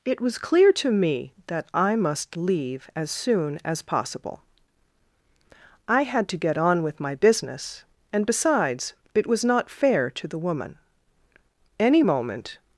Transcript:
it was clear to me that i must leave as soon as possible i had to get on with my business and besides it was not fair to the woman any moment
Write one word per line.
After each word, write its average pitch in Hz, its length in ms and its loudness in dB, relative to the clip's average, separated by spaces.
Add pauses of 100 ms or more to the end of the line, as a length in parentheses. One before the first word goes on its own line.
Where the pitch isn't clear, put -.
it 254 160 -2
was 240 200 -2
clear 381 340 6
to 269 180 0
me 156 420 0 (120)
that 165 300 -6
i 196 200 2
must 156 400 -2
leave 160 600 -4
as 160 160 -6
soon 165 520 -2
as 160 200 -6
possible - 580 -6 (1500)
i 254 160 2
had 247 260 -2
to 180 80 -6
get 160 200 -2
on 170 240 2
with 156 180 -6
my 143 140 -6
business 139 720 0 (280)
and 208 140 0
besides 208 680 0 (180)
it 214 140 2
was 233 180 0
not 240 240 0
fair 180 400 2
to - 180 -10
the 160 120 -10
woman 160 400 -6 (1000)
any 269 220 6
moment 123 600 0 (200)